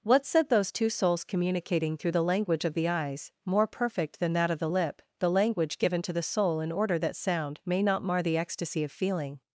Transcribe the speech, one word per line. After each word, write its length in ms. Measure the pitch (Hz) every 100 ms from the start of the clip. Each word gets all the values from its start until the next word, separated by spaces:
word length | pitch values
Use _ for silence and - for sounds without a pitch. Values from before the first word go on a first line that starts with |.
What 220 | 202 269
said 240 | - 320 311
those 220 | 220 196
two 180 | - 226
souls 340 | - 180 175
communicating 720 | - 180 175 180 - 170 156
through 180 | 156 170
the 100 | 165
language 420 | 170 190 196 160
of 80 | 165
the 140 | 160 165
eyes, 440 | 175 147 139 - _
more 220 | - 196 214
perfect 520 | - 240 - 156 -
than 140 | 170
that 160 | 170 170
of 80 | 160
the 120 | 160
lip, 340 | 180 165 - _ _
the 100 | 175
language 480 | 185 220 214 160 -
given 240 | 175 175
to 100 | 175
the 80 | 165
soul 400 | 165 - 190 160
in 100 | 160
order 260 | 170 214 165
that 200 | 175 -
sound 420 | - 170 147 147 -
may 180 | 185
not 180 | 202 190
mar 220 | - 180
the 140 | 165 160
ecstasy 440 | 170 - 170 160 147
of 80 |
feeling? 480 | - 185 180 143 139 _